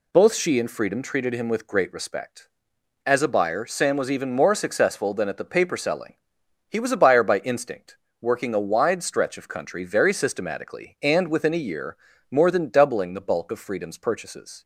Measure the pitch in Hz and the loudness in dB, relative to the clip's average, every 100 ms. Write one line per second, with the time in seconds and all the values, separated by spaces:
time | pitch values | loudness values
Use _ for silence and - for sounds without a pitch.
0 | _ 165 220 - 175 127 117 - 101 104 | _ 6 6 2 0 0 -2 -2 -4 -4
1 | 135 139 123 120 117 113 - 101 90 85 | -4 -4 -2 -4 -4 -4 -2 -2 -2 -6
2 | - 76 - - _ _ _ _ _ _ | -10 -10 -12 -20 _ _ _ _ _ _
3 | - 139 147 110 82 87 117 - 143 143 | 0 2 4 2 0 -2 -6 -2 0 0
4 | 131 135 131 127 170 208 - - 101 - | -2 -4 -4 2 2 2 -4 0 0 2
5 | 101 104 101 - 101 175 180 117 101 76 | -4 -2 -4 -4 -4 -2 -2 -4 -4 -6
6 | 57 _ _ _ _ _ _ 208 240 240 | -8 _ _ _ _ _ _ -6 -4 6
7 | 147 123 110 98 127 120 - 76 _ - | 8 8 4 0 0 -6 -8 -14 _ -20
8 | _ _ 117 120 127 107 101 107 151 185 | _ _ -2 -2 0 -2 0 2 2 0
9 | - 117 82 - - - 71 85 90 104 | -4 -2 -2 -4 -12 -12 -10 -10 -2 2
10 | 170 196 131 - 87 69 - 60 57 _ | 2 0 -4 -4 -8 -8 -10 -14 -16 _
11 | 143 165 170 151 156 170 123 76 67 - | 0 0 0 0 0 -2 -6 -6 -8 -14
12 | _ _ _ 131 175 180 147 143 143 113 | _ _ _ 2 4 2 2 4 4 4
13 | 90 95 92 90 - 110 - 92 82 82 | -2 -6 -2 -2 -2 -12 -8 -8 -8 -6
14 | - 101 - - - - | -4 -4 -8 -18 -18 -20